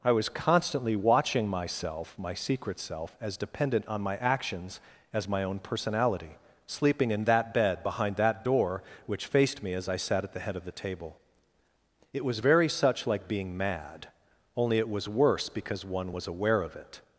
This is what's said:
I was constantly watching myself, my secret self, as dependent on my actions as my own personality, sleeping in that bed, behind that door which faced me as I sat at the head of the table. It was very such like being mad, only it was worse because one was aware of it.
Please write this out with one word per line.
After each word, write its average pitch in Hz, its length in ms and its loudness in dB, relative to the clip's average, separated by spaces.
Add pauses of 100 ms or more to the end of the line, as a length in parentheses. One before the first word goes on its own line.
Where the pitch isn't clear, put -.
I 123 80 4
was 110 180 2
constantly 143 640 2
watching 113 520 4
myself, 87 680 -4
my 90 160 -6
secret 127 460 -4
self, 80 420 -8
as 107 160 -6
dependent 120 500 -2
on 107 140 -4
my 98 160 -2
actions 107 640 -2 (340)
as 104 140 -2
my 98 160 0
own 95 160 -2
personality, 107 800 -2 (280)
sleeping 143 460 2
in 107 140 0
that 113 280 4
bed, 98 300 2
behind 101 320 0
that 107 300 2
door 101 400 0 (240)
which 101 200 -4
faced 139 340 2
me 95 120 -4
as 92 160 -4
I 92 80 0
sat 95 260 0
at 98 100 -10
the 95 60 -8
head 92 160 -6
of 87 100 -6
the 90 60 -8
table. 87 460 -8 (960)
It 143 120 -4
was 120 140 0
very 151 320 6
such - 380 2
like 104 200 0
being 95 300 -4
mad, 82 520 -4 (460)
only 120 220 2
it 113 120 2
was 104 200 -4
worse 110 400 2
because 101 360 -6
one 92 280 -4
was 90 160 -6
aware 101 340 2
of 80 140 -6
it. - 260 -18 (180)